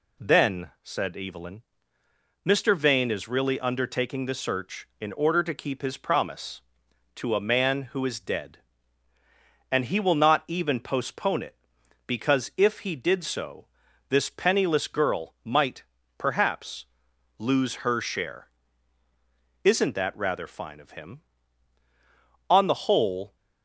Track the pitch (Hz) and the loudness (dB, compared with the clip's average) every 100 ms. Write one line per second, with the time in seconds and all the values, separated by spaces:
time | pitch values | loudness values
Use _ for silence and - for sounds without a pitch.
0 | _ _ 104 175 123 90 85 _ - - | _ _ 4 6 6 0 -8 _ -12 -4
1 | 95 87 95 85 87 104 _ _ _ _ | -4 -4 -10 -10 -12 -14 _ _ _ _
2 | _ _ _ _ - 202 - 180 147 131 | _ _ _ _ 0 2 2 4 4 4
3 | 123 104 104 127 135 135 123 127 127 - | 2 -2 -2 -2 0 0 -2 -2 -2 -2
4 | 127 135 127 131 - 95 95 - - _ | -4 -4 -4 -4 -4 -4 -6 -14 -16 _
5 | 104 - 151 170 165 151 147 135 135 127 | -8 0 2 2 -2 -6 -8 -6 -6 -6
6 | - 156 95 - - - _ _ _ _ | 0 0 0 -6 -14 -14 _ _ _ _
7 | _ - 123 104 104 123 131 139 131 135 | _ -8 -2 0 2 0 2 -2 -4 -4
8 | 131 113 - 90 71 - _ _ _ _ | -4 -6 -6 -6 -6 -20 _ _ _ _
9 | _ _ _ _ _ _ _ 131 120 202 | _ _ _ _ _ _ _ -2 0 0
10 | 190 151 156 156 - 175 151 123 - 131 | 2 6 6 6 2 -4 -2 -2 -2 -4
11 | 120 - 196 156 76 _ _ _ _ _ | -4 -4 -2 -2 -4 _ _ _ _ _
12 | - 120 - 139 - - 208 - 202 147 | -6 -2 2 2 2 2 2 2 -8 -2
13 | 165 190 156 - 76 76 - _ _ _ | 0 0 -2 -6 -6 -12 -20 _ _ _
14 | _ 139 - - 180 196 185 151 - - | _ 0 0 0 2 2 2 0 -2 -2
15 | 143 95 82 _ 110 139 135 - _ _ | 0 0 -6 _ -2 0 0 -4 _ _
16 | _ _ 139 131 180 82 - - - _ | _ _ -4 0 -2 -2 -12 -14 -16 _
17 | _ _ _ _ 110 135 127 - 123 117 | _ _ _ _ 0 0 0 -2 -2 -2
18 | - - 82 58 - _ _ _ _ _ | -2 -6 -6 -10 -20 _ _ _ _ _
19 | _ _ _ _ _ _ 190 233 185 101 | _ _ _ _ _ _ 2 4 0 0
20 | 95 107 98 87 82 - 80 73 73 - | -4 -2 -4 -4 -8 -10 -12 -12 -16 -16
21 | 78 139 _ _ _ _ _ _ _ _ | -14 -18 _ _ _ _ _ _ _ _
22 | _ _ _ _ _ 185 196 143 - 190 | _ _ _ _ _ 4 6 0 2 2
23 | 107 92 101 _ _ _ | 2 -2 -8 _ _ _